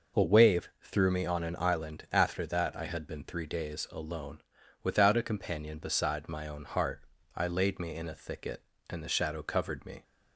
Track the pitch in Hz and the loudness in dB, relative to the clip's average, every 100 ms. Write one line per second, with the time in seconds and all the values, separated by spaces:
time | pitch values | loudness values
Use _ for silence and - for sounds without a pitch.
0 | _ - 85 107 117 87 - _ - 104 | _ 0 6 10 8 6 -2 _ -4 2
1 | 95 90 87 87 82 82 90 85 78 78 | 4 2 0 -2 -2 0 0 0 -4 -10
2 | - 98 90 - 80 87 82 - 80 82 | -2 2 2 0 -2 0 -2 -4 -6 -6
3 | 76 78 - 85 80 85 76 73 - 85 | -6 -10 -6 -6 -4 -4 -4 -6 -8 -8
4 | 80 82 71 76 _ _ - _ 95 98 | -6 -6 -8 -12 _ _ -20 _ -2 6
5 | 101 110 - 104 - 80 76 78 80 - | 6 4 0 -4 -4 -6 -4 -8 -2 0
6 | 80 76 71 76 76 73 71 95 76 65 | 0 -2 -6 -8 -6 -10 -4 -2 -2 -4
7 | - _ _ - 87 90 98 95 82 78 | -16 _ _ -4 -2 2 0 0 -6 -6
8 | 82 78 - 78 - - _ _ - 85 | -8 -8 -10 -8 -8 -10 _ _ -10 -8
9 | 80 - 78 78 - 92 - 73 - - | -4 -2 -2 -4 -2 -2 0 -6 -8 -14
10 | _ _ _ | _ _ _